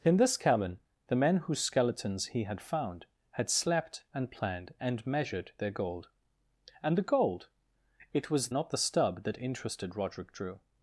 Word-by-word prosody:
In 165 +2 +7
this 255 +3 +7
cabin 95 - +3 0.3
the 125 - +2
men 145 +8 +6
whose 160 -5 -1
skeletons 110 -6 +1
he 120 -3 -2
had 105 -2 -6
found 85 -2 -4 0.3
had - - -3
slept, 165 -1 +2
and 130 -4 -3
planned, 90 -1 -5
and 125 -3 -2
measured 130 -10 -2
their 105 0 -2
gold. 90 -3 -5 0.7
And 155 +2 +2
the - - +5
gold! 255 +6 +2 0.6
It - - -1
was 140 -5 +2
not 150 +4 0
the - - -2
stub - - +3
that - - -3
interested 115 -7 -5
Roderick 95 -2 -5
Drew! 95 0 -8
125 Hz, 165 wpm, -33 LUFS, 95-155 Hz, 0.7 s, In